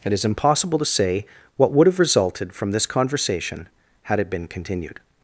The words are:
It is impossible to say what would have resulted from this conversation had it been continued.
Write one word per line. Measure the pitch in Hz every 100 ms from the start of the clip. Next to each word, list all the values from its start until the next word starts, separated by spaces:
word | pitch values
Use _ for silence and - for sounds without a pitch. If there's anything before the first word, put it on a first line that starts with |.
It | 101
is | 101
impossible | 110 107 143 147 180 156
to |
say | 151 - 95 92 104 - _ -
what | 131
would | 139 170
have | 180
resulted | 170 - 92 - 90
from | - 104
this | 107 -
conversation | 131 131 143 - 90 - 80 80 _ _ _
had | - 104
it | 90
been | 92 85
continued. | 92 85 90 78 - _ _